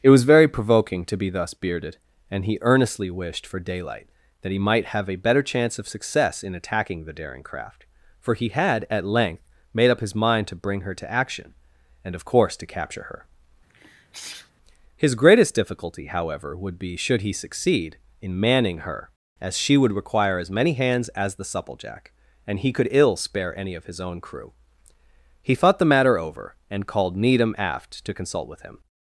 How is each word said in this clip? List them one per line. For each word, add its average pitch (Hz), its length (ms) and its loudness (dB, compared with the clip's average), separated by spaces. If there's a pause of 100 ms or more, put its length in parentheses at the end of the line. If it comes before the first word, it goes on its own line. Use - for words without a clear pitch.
It 135 60 8
was 135 140 10
very 151 240 8
provoking 107 580 2
to 104 120 -6
be 95 120 -2
thus 90 240 -6
bearded, 85 440 -6 (340)
and 95 140 -4
he 107 160 -2
earnestly 117 500 2
wished 87 340 -8
for - 140 -10
daylight 85 480 -10 (340)
that 95 100 -6
he 98 60 -2
might 104 300 2
have 104 200 -4
a 98 80 -4
better 117 280 4
chance 120 340 -2
of 104 100 -12
success - 540 -2
in 98 140 -8
attacking 87 500 -6
the 78 80 -14
daring 71 300 -12
craft, - 420 -14 (340)
for - 140 0
he 117 160 -2
had 131 400 -2
at 101 160 -2
length 101 380 0 (300)
made 120 180 6
up 120 80 2
his 104 160 -6
mind 110 320 2
to - 80 -12
bring 98 260 -4
her 95 140 -8
to - 160 -12
action, - 420 -4 (500)
and 90 120 -8
of 87 100 -12
course 117 320 4
to - 80 -12
capture - 380 -8
her. - 240 -16 (1700)
His 139 180 2
greatest 165 400 8
difficulty, 87 540 -4
however, 76 500 -6
would 90 220 -10
be, 87 180 -8
should 120 240 0
he 101 120 -4
succeed, 95 640 -4 (220)
in 92 200 -6
manning 110 400 2
her, - 320 -10 (280)
as - 200 -6
she 143 180 4
would 123 160 4
require 98 460 0
as 85 100 -8
many 120 240 0
hands 123 360 0
as 98 260 -4
the 95 100 -10
Supplejack, - 640 -10 (380)
and 101 140 -4
he 127 120 0
could 120 160 0
ill 135 260 4
spare 92 400 -6
any 92 200 -8
of 82 100 -14
his 87 140 -12
own 90 200 -6
crew; - 340 -14 (880)
he 135 100 0
thought 180 240 4
the 180 80 2
matter 135 320 6
over, 78 380 -8 (160)
and 101 160 -6
called 92 280 0
Needham 117 400 4
aft - 480 -6
to 92 120 -8
consult 85 320 -8
with 78 140 -16
him. - 180 -20 (220)